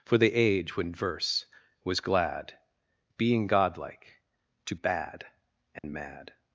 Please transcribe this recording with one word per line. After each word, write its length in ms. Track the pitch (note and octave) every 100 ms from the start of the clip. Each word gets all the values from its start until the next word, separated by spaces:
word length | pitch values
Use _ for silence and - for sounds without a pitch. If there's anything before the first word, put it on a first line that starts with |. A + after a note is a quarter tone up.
for 120 | - A#2
the 160 | A2+
age 420 | A#2 A2+ G2 E2+
when 180 | - E2+
verse 520 | E2+ G2 D#2 - - - - _ _
was 160 | F2+ F#2
glad, 540 | - F#2+ D#2+ C#2+ - - _ _ _ _ _ -
Being 300 | A#2 A#2+ G2+
godlike, 720 | G2+ F#2 D#2+ C#2 - - _ _ _ _ _
to 100 | -
bad 520 | F#2 F2+ F2 C2+ - - _ _ _ _
and 200 | - D2
mad. 400 | C#2+ C#2+ C#3 - _ _